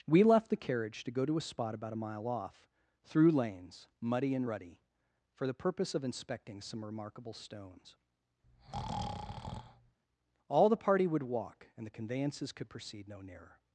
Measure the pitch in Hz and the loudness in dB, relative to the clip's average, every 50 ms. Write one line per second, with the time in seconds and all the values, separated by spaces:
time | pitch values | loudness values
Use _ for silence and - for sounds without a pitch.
0 | _ - 151 180 214 226 226 220 220 _ 220 - - - 127 117 113 110 113 - | _ 8 8 10 10 10 8 8 6 _ -4 -2 -2 -4 -2 -2 -4 -6 -8 -8
1 | - - 117 127 131 147 156 160 - - - - 120 110 113 110 113 110 110 110 | -10 -6 -2 -2 0 0 0 -2 -4 -6 -6 -4 -4 -4 -4 -6 -8 -6 -6 -6
2 | 110 107 107 107 107 120 123 113 95 - _ - _ _ _ _ _ _ _ _ | -6 -6 -6 -6 -4 -4 -4 -4 -6 -8 _ -18 _ _ _ _ _ _ _ _
3 | _ - - 156 156 170 160 135 120 110 95 90 90 85 - - - _ _ _ | _ 0 6 8 8 8 8 6 2 0 -4 -10 -16 -18 -20 -20 -20 _ _ _
4 | 117 117 123 123 139 135 135 131 127 120 110 101 92 87 82 _ _ _ _ _ | -2 0 0 2 2 2 0 0 0 -2 -4 -6 -8 -14 -18 _ _ _ _ _
5 | _ _ _ _ _ _ _ _ 135 131 123 - - 185 180 - 190 - - 160 | _ _ _ _ _ _ _ _ -4 -4 -4 0 -2 -2 0 0 -4 -2 -2 -2
6 | 135 127 117 - - - 123 107 _ - 101 101 98 - - 113 107 107 107 110 | -2 -2 -6 -6 -8 -8 -10 -10 _ -14 -14 -12 -12 -10 -10 -10 -10 -8 -8 -8
7 | 104 104 _ - 120 113 107 - - - 110 104 98 92 90 - _ - _ _ | -8 -10 _ -12 -14 -14 -14 -14 -14 -14 -14 -14 -14 -16 -18 -20 _ -20 _ _
8 | _ _ _ _ _ _ _ _ _ _ _ _ - - - - - - - - | _ _ _ _ _ _ _ _ _ _ _ _ -18 -10 -8 -8 -6 -4 -4 -4
9 | - - - - - - - - - - - - - - - _ _ _ _ _ | -4 -4 -6 -8 -10 -10 -10 -10 -8 -8 -10 -10 -12 -14 -20 _ _ _ _ _
10 | _ _ _ _ _ _ _ _ _ _ 139 151 190 214 226 214 - - 196 190 | _ _ _ _ _ _ _ _ _ _ 4 6 6 6 6 2 4 2 4 4
11 | 185 175 156 151 135 120 123 117 101 87 - _ - - _ - 110 104 - - | 4 2 2 0 0 0 -2 -4 -4 -6 -12 _ -20 -20 _ -12 -12 -12 -8 -8
12 | 113 107 123 135 139 143 139 - 143 131 - - - - - - - - - 104 | -6 -4 -2 -2 -2 -2 -2 -4 -8 -8 -8 -10 -12 -12 -12 -14 -14 -12 -14 -14
13 | 98 98 104 95 95 95 90 85 85 - - _ _ _ | -14 -14 -14 -14 -14 -14 -16 -16 -18 -20 -20 _ _ _